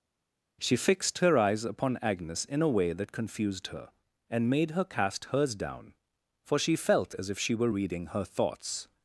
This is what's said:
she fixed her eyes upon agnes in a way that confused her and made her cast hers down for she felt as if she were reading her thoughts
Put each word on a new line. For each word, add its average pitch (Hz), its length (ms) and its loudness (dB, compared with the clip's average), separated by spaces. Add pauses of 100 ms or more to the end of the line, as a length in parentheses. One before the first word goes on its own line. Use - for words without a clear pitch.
(600)
she - 160 2
fixed - 440 2
her 175 180 6
eyes 107 260 4
upon 120 380 -2
agnes 87 420 -2
in 143 180 -2
a 165 60 2
way 95 240 2
that 98 200 -6
confused 104 560 -4
her 76 220 -12 (400)
and 117 200 0
made 156 220 2
her 180 120 0
cast - 420 -2
hers 131 300 0
down 73 380 -8 (500)
for 147 140 0
she 160 180 2
felt 147 400 2
as 98 160 -6
if 98 80 -4
she - 160 -2
were 117 160 0
reading 92 400 -2
her 101 160 -2
thoughts - 640 -4 (160)